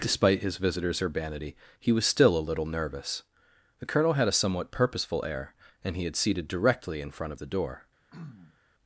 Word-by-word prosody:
Despite 95 -1 +4
his 95 -2 -3
visitor's 90 -2 -1
urbanity, 75 -4 -4 0.2
he - - 0
was 115 -1 +4
still 85 - +7
a 80 - -4
little 80 -1 -2
nervous. 80 -4 -5 0.6
The - - -11
Colonel 160 +2 +3
had 130 -7 +3
a - - +1
somewhat 95 -3 +2
purposeful 125 0 0
air, 65 0 -7 0.3
and 95 -3 -3
he 90 - -4
had 80 -2 -5
seated 90 -7 +1
directly 75 0 +1
in 70 0 -9
front 70 - -8
of - - -10
the - - -11
door. - - -5
90 Hz, 185 wpm, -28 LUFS, 80-100 Hz, 0.6 s, still